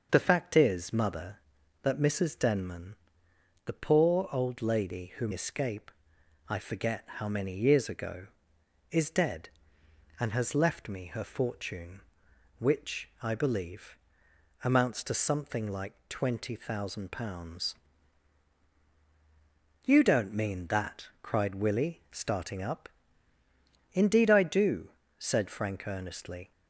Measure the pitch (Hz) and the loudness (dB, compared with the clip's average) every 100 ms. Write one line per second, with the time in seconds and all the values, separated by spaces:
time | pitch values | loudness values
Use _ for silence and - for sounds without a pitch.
0 | _ 139 - 180 - 160 131 90 87 113 | _ 4 6 2 6 6 6 4 -2 0
1 | 107 80 87 104 _ _ _ _ 135 135 | 0 -2 -10 -14 _ _ _ _ -2 2
2 | 147 - 165 - 123 101 90 87 90 104 | 0 2 -2 0 0 0 -4 -8 -12 -18
3 | _ _ _ _ _ _ - - - 151 | _ _ _ _ _ _ -12 -10 2 4
4 | 165 180 190 131 127 123 110 113 95 92 | 6 2 -2 -2 -2 -2 0 0 -2 -6
5 | 90 - 113 92 - - 131 104 - _ | -10 -6 -6 -4 -8 -4 -4 -4 -12 _
6 | _ _ _ _ - - - 98 117 110 | _ _ _ _ -8 -8 -6 -4 -2 -4
7 | - - 107 104 95 92 120 143 113 90 | -10 -6 -4 -2 -4 0 4 4 2 -8
8 | 92 90 98 _ _ _ _ _ _ 160 | -8 -10 -14 _ _ _ _ _ _ -2
9 | 151 - 156 82 - - _ _ - - | 0 0 0 -2 -14 -20 _ _ -20 -20
10 | - - 113 117 120 143 165 - - 95 | -20 -4 -2 0 0 2 0 0 -10 -10
11 | 90 120 101 - 123 - - 90 85 92 | -8 -8 -8 -2 -2 -4 -10 -10 -12 -16
12 | - _ _ _ _ _ 120 151 - - | -20 _ _ _ _ _ 0 0 -2 -12
13 | - _ 117 110 139 107 87 92 - - | -12 _ -6 -2 0 -2 -4 -12 -18 -20
14 | _ _ _ _ _ _ 127 127 123 - | _ _ _ _ _ _ 2 2 2 -4
15 | - 127 - 147 143 120 107 98 98 _ | -6 -4 0 -2 -2 -6 -4 -4 -6 _
16 | _ - 131 117 - 113 - 107 101 - | _ -4 -2 -2 -6 -10 -6 -6 -6 -6
17 | 95 - 113 90 85 87 - - _ _ | -10 -8 -8 -8 -10 -8 -8 -8 _ _
18 | _ _ _ _ _ _ _ _ _ _ | _ _ _ _ _ _ _ _ _ _
19 | _ _ _ _ _ _ _ _ - 285 | _ _ _ _ _ _ _ _ 6 6
20 | 240 139 98 107 107 92 85 107 101 - | 8 4 2 -2 -2 -2 0 0 0 -10
21 | - _ - 110 101 98 107 104 160 165 | -20 _ -2 0 0 0 0 0 -2 -6
22 | _ - - 98 - 95 98 160 - _ | _ -8 -4 -4 -4 -6 -6 -6 -10 _
23 | _ _ _ _ _ _ _ _ _ 180 | _ _ _ _ _ _ _ _ _ 2
24 | 202 226 220 208 175 185 208 95 92 _ | 4 6 8 6 6 4 2 0 -6 _
25 | _ _ - 117 98 - 101 95 - 95 | _ _ 0 0 0 -4 -4 -4 -6 -6
26 | 92 - - 90 92 _ | -8 -10 -12 -12 -14 _